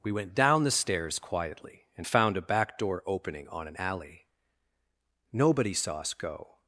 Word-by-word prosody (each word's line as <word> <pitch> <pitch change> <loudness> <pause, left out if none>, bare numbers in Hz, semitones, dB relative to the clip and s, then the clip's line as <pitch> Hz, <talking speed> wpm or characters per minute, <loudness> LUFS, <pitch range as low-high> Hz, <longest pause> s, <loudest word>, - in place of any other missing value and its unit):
We 105 - -3
went 100 -3 -5
down 145 +6 +6
the 140 - +2
stairs 80 -9 +1
quietly 85 -3 -7
and - - -9
found 110 -5 +4
a 95 - -3
back 105 +5 0
door 95 -2 -3
opening 75 -7 -6
on 80 -1 -9
an 75 +1 -14
alley. 95 0 -6 1.1
Nobody 135 -9 +3
saw - - -1
us - - -3
go. - - -10
95 Hz, 170 wpm, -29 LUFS, 85-115 Hz, 1.1 s, down